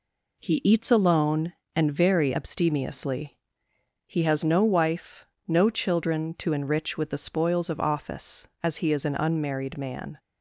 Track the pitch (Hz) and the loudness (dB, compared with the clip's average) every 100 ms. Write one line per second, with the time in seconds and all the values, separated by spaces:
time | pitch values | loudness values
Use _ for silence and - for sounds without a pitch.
0 | _ _ _ _ - 165 196 220 - 233 | _ _ _ _ -2 0 4 2 4 4
1 | 185 165 151 156 165 _ _ - 151 143 | 6 4 2 0 -2 _ _ 0 0 2
2 | 175 185 143 147 - - 170 147 131 139 | 2 4 0 -2 -6 -2 0 0 -4 -6
3 | 147 131 151 _ _ _ _ _ _ _ | -6 -6 -8 _ _ _ _ _ _ _
4 | _ 175 160 151 156 170 220 180 160 170 | _ -2 2 2 2 2 4 2 0 -2
5 | - - _ _ - 165 214 - - 170 | -8 -20 _ _ 0 2 2 2 -2 0
6 | 165 156 160 165 170 147 139 156 - - | 0 -2 -4 -4 -2 -2 0 -2 -2 -6
7 | 151 143 - 160 165 175 170 156 151 147 | -4 -4 -4 -2 0 0 -2 -2 -2 -2
8 | - 143 - - - _ 170 - 156 147 | -6 -10 -10 -14 -16 _ -4 -2 0 0
9 | 147 143 156 165 147 135 135 135 135 127 | 0 0 0 0 -2 -4 -6 -6 -6 -6
10 | - 147 _ _ | -10 -14 _ _